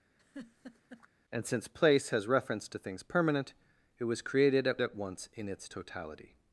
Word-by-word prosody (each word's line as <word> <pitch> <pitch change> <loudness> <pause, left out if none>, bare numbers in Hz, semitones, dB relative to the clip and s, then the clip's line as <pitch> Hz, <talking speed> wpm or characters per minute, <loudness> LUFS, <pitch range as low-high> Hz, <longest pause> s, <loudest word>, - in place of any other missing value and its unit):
And - - -5
since - - -2
place 140 -5 +5
has 100 - 0
reference 130 -5 +1
to - - -9
things 95 -2 -10
permanent, 155 -6 +1 0.5
it 120 - -3
was 115 -1 -2
created 135 -1 +4
at 125 - +1
at 120 - -1
once 95 -3 -8
in 105 -3 -9
its 95 - -10
totality. - - -12
125 Hz, 155 wpm, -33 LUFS, 105-140 Hz, 0.5 s, place